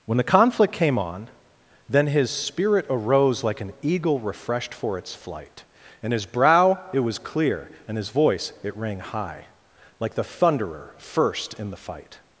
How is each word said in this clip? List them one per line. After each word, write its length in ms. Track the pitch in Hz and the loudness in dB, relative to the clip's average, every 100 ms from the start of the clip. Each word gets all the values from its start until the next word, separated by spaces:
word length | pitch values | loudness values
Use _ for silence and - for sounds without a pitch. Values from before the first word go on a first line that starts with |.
When 120 | - 123 | 0 -2
the 60 | |
conflict 500 | 123 190 240 240 202 | 4 6 6 4 2
came 240 | - 160 120 | 4 0 2
on, 320 | 87 92 113 - _ _ _ _ - | -2 -8 -14 -20 _ _ _ _ 0
then 200 | 135 147 | 2 4
his 240 | 147 123 | 2 0
spirit 540 | - - - 202 202 - | -4 -8 -2 0 0 0
arose 540 | 127 107 139 139 117 | -4 2 4 4 2
like 180 | 113 104 | -2 -4
an 120 | 98 - | -8 -4
eagle 380 | 147 180 160 139 | -2 0 0 -2
refreshed 540 | 107 95 - 120 - | -4 -8 -6 -4 -6
for 240 | - 117 92 | -6 -6 -6
its 160 | - | -8
flight; 500 | - - 78 71 - - _ - - | -14 -12 -12 -14 -20 -20 _ -20 -10
And 100 | 113 | -4
his 140 | 117 | -4
brow 540 | 95 120 139 170 185 185 - | -2 2 6 6 4 2 -2
it 100 | 135 | -2
was 180 | 120 104 | -2 -4
clear, 500 | - 156 151 87 69 - - | -6 -2 -2 -2 -8 -18 -8
and 100 | 110 | -6
his 120 | 98 | -2
voice 440 | 139 151 92 - - | 2 2 2 -6 -8
it 120 | 101 | -10
rang 240 | 101 110 95 | -6 -6 -8
high, 460 | 90 110 92 76 - _ _ _ - _ | -8 -8 -8 -10 -18 _ _ _ -20 _
like 160 | 113 | -4
the 80 | - | -4
thunderer 720 | 107 - 170 143 98 78 - - | -6 2 2 4 -4 -8 -16 -20
first 600 | - - 123 - - - | -6 0 0 0 -10 -10
in 100 | 104 | -10
the 80 | 95 | -10
fight. 440 | - 80 - - _ _ | -12 -14 -16 -20 _ _